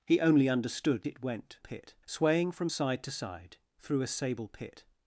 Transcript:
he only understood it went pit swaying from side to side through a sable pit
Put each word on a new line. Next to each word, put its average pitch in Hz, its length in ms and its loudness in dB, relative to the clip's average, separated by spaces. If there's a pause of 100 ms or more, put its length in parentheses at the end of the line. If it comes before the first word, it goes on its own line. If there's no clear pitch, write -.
he 170 140 4
only 156 300 6
understood 123 560 -2
it 143 180 -8
went 120 360 -8
pit - 480 -16
swaying 165 460 2
from 170 180 -4
side 131 360 -2
to 135 80 -8
side 87 460 -10 (220)
through 139 220 -2
a 127 60 -2
sable 120 400 -4
pit - 380 -14 (200)